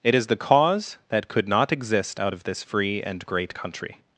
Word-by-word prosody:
It 120 - +5
is 120 -3 +3
the - - +3
cause 175 +9 +3
that 110 -1 0
could - - 0
not 100 +10 +3
exist 110 -10 -1
out 100 0 -1
of 95 -1 -11
this 95 - -5
free 100 -1 -1
and 90 -3 -7
great 90 -1 -4
country. - - -10
105 Hz, 215 wpm, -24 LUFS, 95-130 Hz, -, It